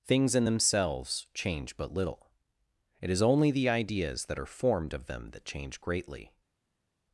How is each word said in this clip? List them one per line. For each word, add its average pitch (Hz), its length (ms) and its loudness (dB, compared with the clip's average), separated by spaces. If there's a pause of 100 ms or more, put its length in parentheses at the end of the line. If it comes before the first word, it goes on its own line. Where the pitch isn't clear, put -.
Things 131 320 2
in 120 100 4
themselves 98 920 0
change 73 420 -6
but 71 160 -8
little. 85 380 -4 (680)
It 87 100 -2
is 92 120 4
only 143 280 6
the 131 180 2
ideas 101 560 0
that 69 140 -6
are 67 60 -6
formed 87 480 0
of 67 140 -8
them 58 240 -10
that - 140 -18
change 69 360 -10
greatly. 87 540 -6 (800)